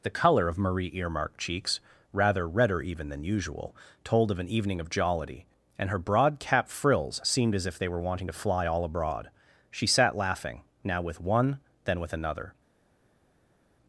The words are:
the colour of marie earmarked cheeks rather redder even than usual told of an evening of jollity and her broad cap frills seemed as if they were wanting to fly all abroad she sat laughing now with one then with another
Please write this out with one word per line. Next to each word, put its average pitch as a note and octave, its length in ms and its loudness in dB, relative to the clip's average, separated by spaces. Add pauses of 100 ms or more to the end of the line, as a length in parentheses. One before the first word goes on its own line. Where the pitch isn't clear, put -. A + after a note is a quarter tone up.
the G#2+ 60 -4
colour B2 380 4
of E2+ 100 -2
marie F#2 360 0
earmarked E2+ 460 -4
cheeks - 400 -4 (320)
rather G2 360 2
redder F#2+ 340 2
even D#2+ 280 -6
than C#2+ 140 -8
usual F2 520 -4 (280)
told A2+ 280 2
of F2 80 -2
an F2+ 80 -4
evening G2+ 320 -2
of E2 100 -8
jollity F2 560 -2 (320)
and F#2+ 140 -2
her G2 80 0
broad A#2+ 400 2
cap - 300 2
frills F#2 540 0
seemed A#2 300 2
as F#2+ 140 -2
if F#2 100 -6
they F#2+ 100 -2
were F2 140 -2
wanting F2+ 260 -4
to E2+ 80 -6
fly F2+ 320 0
all E2+ 200 0
abroad D#2 440 -4 (420)
she - 160 -4
sat - 280 4
laughing F#2 480 -4 (220)
now F2+ 160 -2
with E2+ 180 -6
one A#2+ 400 2 (240)
then F2+ 160 0
with E2+ 140 -6
another D#2+ 420 -6 (1300)